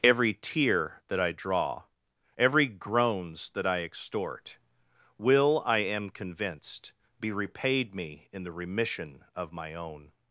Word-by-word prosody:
Every 120 -2 +8
tear 135 +7 +1
that - - 0
I - - +3
draw, - - -2 0.5
every 145 +4 +6
groans 105 -6 -1
that - - -3
I 90 -2 +2
extort, 85 - -6 0.6
will, 140 +7 +5
I 115 -1 +5
am 105 -1 -1
convinced, 90 -4 -7 0.3
be 110 - -3
repaid 115 +3 0
me 80 -4 -9
in 95 -2 -9
the 90 - -8
remission 90 -5 -4
of 90 -2 -7
my 80 -2 -9
own! 80 -3 -11
100 Hz, 135 wpm, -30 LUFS, 85-120 Hz, 0.6 s, Every